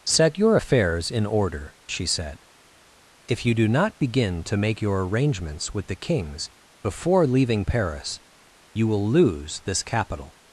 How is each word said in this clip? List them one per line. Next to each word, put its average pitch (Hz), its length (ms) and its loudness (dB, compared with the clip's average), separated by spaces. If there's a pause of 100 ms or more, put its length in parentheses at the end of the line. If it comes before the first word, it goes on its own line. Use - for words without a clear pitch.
"Set 160 320 2
your 208 200 4
affairs 87 560 2
in 107 160 0
order," 95 480 -2 (140)
she - 180 -6
said; 76 380 -6 (800)
if - 180 -4
you 120 80 4
do 110 160 4
not 170 300 0
begin 113 460 0
to 104 120 -2
make 107 240 0
your 98 260 0
arrangements 95 680 -2
with 101 120 -6
the 95 80 -6
kings 76 560 -6 (320)
before 175 440 2
leaving 120 380 2
Paris, 85 560 -4 (520)
you 110 140 0
will 104 200 2
lose 104 580 2
this - 180 -4
capital. 90 520 -6 (180)